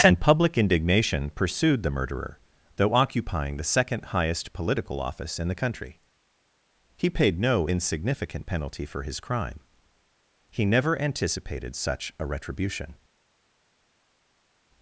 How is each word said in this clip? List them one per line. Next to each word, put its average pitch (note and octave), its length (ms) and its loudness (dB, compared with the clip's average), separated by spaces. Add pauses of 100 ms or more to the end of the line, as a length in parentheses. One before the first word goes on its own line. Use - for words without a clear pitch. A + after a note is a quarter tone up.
And F2+ 160 6
public D#3+ 380 4
indignation F2 720 2
pursued A#2+ 540 0
the D#2+ 80 2
murderer, C2+ 480 -6 (380)
though G#2 180 4
occupying E2 600 0
the D2+ 140 -4
second B2 340 0
highest E2+ 460 -2
political - 480 -4
office C#2 400 -6
in E2 80 -2
the F2+ 140 -4
country. A#2 400 -6 (960)
He F3+ 120 2
paid G#2+ 300 4
no G#2+ 280 2
insignificant E2+ 800 -2
penalty D2+ 380 -4
for C#2 180 -8
his C#2+ 160 -8
crime. F2 400 -6 (920)
He G#2+ 140 0
never B2+ 360 4
anticipated E2+ 760 -4
such - 420 -4
a D#2+ 100 -4
retribution. C#2+ 720 -6 (1800)